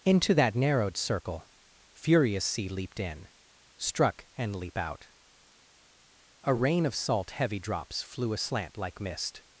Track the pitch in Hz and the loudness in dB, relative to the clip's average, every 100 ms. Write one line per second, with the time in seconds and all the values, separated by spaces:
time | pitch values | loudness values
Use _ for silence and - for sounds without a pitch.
0 | 190 190 - 156 120 107 139 139 101 - | 6 4 6 4 4 2 2 2 2 -2
1 | - 98 - 80 - _ - - - - | -2 -2 -2 -8 -12 _ -20 -20 -20 -6
2 | - 165 123 98 - - 95 95 95 - | 4 4 4 2 -2 -4 -4 -6 -6 -6
3 | 92 78 - - - - - - - - | -8 -8 -16 -20 -20 -20 -20 -6 -6 2
4 | 143 - - - 113 98 90 - 82 73 | 2 2 -14 -8 -6 -6 -6 -6 -6 -8
5 | - - - - - - - - - _ | -16 -20 -20 -20 -20 -20 -20 -20 -20 _
6 | _ - - - - 123 127 175 151 - | _ -20 -20 -8 -2 2 2 2 0 -2
7 | - 110 92 - 123 104 92 90 - - | 0 0 -2 -4 -2 -2 -4 -6 -6 -10
8 | - - 120 107 - 120 87 - 92 - | -10 -4 -4 -2 -2 -4 -6 -6 -8 -6
9 | 98 - - - - _ | -8 -6 -8 -10 -20 _